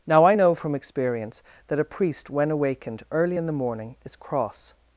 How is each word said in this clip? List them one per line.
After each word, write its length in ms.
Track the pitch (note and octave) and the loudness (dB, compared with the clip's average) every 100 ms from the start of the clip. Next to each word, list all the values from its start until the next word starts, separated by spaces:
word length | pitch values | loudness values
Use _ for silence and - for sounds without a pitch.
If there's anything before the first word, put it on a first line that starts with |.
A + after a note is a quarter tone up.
| - | 6
Now 160 | D#3 | 6
I 120 | E3+ | 8
know 220 | G#3 F3+ E3 | 6 4 2
from 200 | D3+ C#3 | -2 -4
experience 680 | - - B2+ A#2 A2 - _ - - | -4 -2 -2 -2 -6 -12 _ -20 -6
that 120 | D3 | -4
a 40 | |
priest 460 | D3 - F#3 C#3 - | -2 -2 -2 -2 -4
when 220 | C#3+ D3+ | -2 0
awakened 520 | D3+ C#3 C3 - A2 - | 0 -2 -2 -8 -12 -4
early 260 | D#3 F3 F3+ | -2 0 0
in 120 | E3 | -4
the 40 | |
morning 440 | D3+ B2 A2 A2+ C3 - | -2 -4 -4 -10 -14 -20
is 100 | - | -20
cross. 580 | - C#3+ G#2+ - - _ _ | -6 -4 -4 -6 -18 _ _